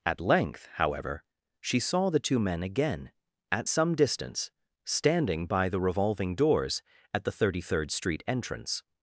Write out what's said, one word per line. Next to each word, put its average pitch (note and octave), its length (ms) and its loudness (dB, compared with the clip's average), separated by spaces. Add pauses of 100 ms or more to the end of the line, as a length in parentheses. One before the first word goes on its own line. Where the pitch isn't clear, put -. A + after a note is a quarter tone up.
At E2 140 0
length, G2 540 0
however, C#2+ 500 0 (360)
she - 200 0
saw F#3 300 0
the D#3 100 4
two C3 200 2
men F2+ 240 0
again, F#2+ 480 -2 (400)
at - 180 -2
some E3 280 2
distance, - 540 0 (360)
standing A#2 600 0
by F#2 220 0
the F#2 140 0
revolving F#2 540 0
doors F2+ 460 2 (320)
at G2+ 120 -4
the - 60 0
Thirty F2+ 300 0
third D#2 300 -2
Street - 340 -4
entrance. - 580 -4 (200)